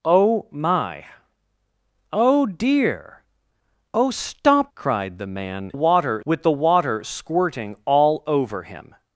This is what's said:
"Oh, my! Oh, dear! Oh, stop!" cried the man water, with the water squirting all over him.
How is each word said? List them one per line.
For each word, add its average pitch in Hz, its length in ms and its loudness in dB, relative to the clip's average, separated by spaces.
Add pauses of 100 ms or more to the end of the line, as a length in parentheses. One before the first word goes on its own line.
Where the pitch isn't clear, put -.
"Oh, 196 460 2
my! 143 560 -2 (1040)
Oh, 262 360 2
dear! 196 720 -2 (720)
Oh, 254 160 2
stop!" - 680 0
cried 98 420 -4
the 101 80 -8
man 95 460 -8
water, 147 540 0
with 156 180 -2
the 165 80 4
water 147 540 0
squirting 147 800 -4
all 147 420 2
over 120 360 -2
him. - 340 -18 (180)